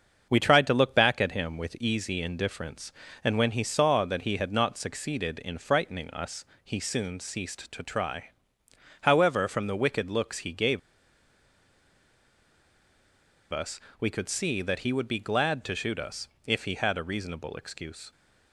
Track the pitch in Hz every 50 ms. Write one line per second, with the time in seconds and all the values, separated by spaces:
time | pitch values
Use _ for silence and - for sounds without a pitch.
0 | _ _ _ _ _ _ 123 113 - - 147 143 139 - 123 123 135 127 - 120
1 | 113 120 123 - 104 85 - 98 85 82 82 80 82 82 - - 120 117 110 101
2 | 95 - 92 90 82 85 87 85 98 98 - - 87 78 - - - - _ -
3 | - - - - - 117 107 110 117 117 110 120 107 - - - 151 156 143 117
4 | 98 87 92 87 - 113 101 95 98 92 101 113 117 - - - - 90 - -
5 | - 147 151 127 95 82 80 - - 90 85 80 - - 143 151 - - - 90
6 | 76 - - - 85 - - - - _ - _ _ - - 98 - - - 127
7 | 104 92 90 90 - - - 110 92 - - - - - - - 87 - - 110
8 | 92 76 65 85 - - _ _ _ _ _ _ _ _ - _ - - - _
9 | - 143 143 156 180 175 135 107 92 101 - 117 101 101 98 98 123 139 - -
10 | 95 90 101 113 110 - - - - 90 82 - 107 123 135 92 _ _ _ _
11 | _ _ _ _ _ _ _ _ _ _ _ _ _ _ _ _ _ _ _ _
12 | _ _ _ _ _ _ _ _ _ _ _ _ _ _ _ _ _ _ _ _
13 | _ _ _ _ _ _ _ _ _ _ - 76 82 - - - - - - _
14 | 117 107 - - 95 - - - 202 175 123 98 90 92 92 - - 127 127 135
15 | 123 113 117 104 101 - 104 120 143 160 156 131 - - 117 - - 117 110 92
16 | 71 - - - - - _ _ _ - 113 - - 101 92 - - 107 95 90
17 | 82 87 98 107 95 90 85 78 - - - - _ - - - 85 78 78 -
18 | - - _ _ _ _ _ _ _ _